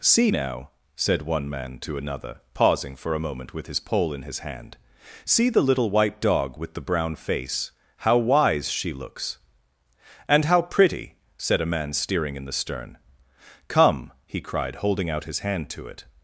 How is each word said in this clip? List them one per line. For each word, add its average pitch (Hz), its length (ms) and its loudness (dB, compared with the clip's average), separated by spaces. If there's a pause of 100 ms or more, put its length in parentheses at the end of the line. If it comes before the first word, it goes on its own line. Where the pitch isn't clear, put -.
'See 233 280 6
now,' 67 400 -2 (260)
said 85 280 0
one 73 260 -2
man 65 280 -8
to 73 200 -6
another, 69 420 -6 (140)
pausing 82 420 2
for 82 180 -4
a 78 60 0
moment 67 340 -6
with 80 140 -8
his 73 140 -6
pole 87 320 0
in 69 80 -6
his 71 180 -10
hand 60 380 -12 (480)
'see 240 240 2
the 220 140 4
little 127 260 4
white 104 320 2
dog 71 360 2
with 80 160 -6
the 76 140 -8
brown 82 280 0
face, - 560 -6 (260)
how 117 180 4
wise 117 560 2
she 82 220 -4
looks!' - 460 -10 (840)
'And 147 200 2
how 175 160 4
pretty!' 156 560 2 (180)
said - 240 0
a 82 140 0
man 76 180 -2
steering 73 460 -2
in 67 80 -10
the 67 80 -8
stern. 60 440 -6 (680)
'Come!' 98 460 4 (120)
he 92 140 -6
cried, 67 360 -4
holding 92 340 0
out 78 160 -4
his 76 140 -8
hand 95 320 -4
to 69 180 -10
it. - 160 -16 (180)